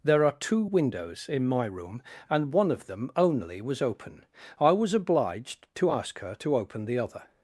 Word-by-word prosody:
There 150 0 +6
are 145 - +5
two 215 +10 0
windows 135 - -1
in 135 -4 0
my 125 -2 +1
room, 95 +4 -10 0.3
and 150 -1 +1
one 195 -4 +5
of - - -5
them 125 +4 -8
only 120 - +2
was 130 +4 -5
open. - - -4 0.3
I 150 +2 +7
was 215 +3 +2
obliged 170 - 0
to - - +2
ask - - -3
her - - -9
to - - 0
open 110 -1 -4
the 120 +2 -1
other. 115 -3 -5
140 Hz, 195 wpm, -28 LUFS, 115-170 Hz, 0.3 s, I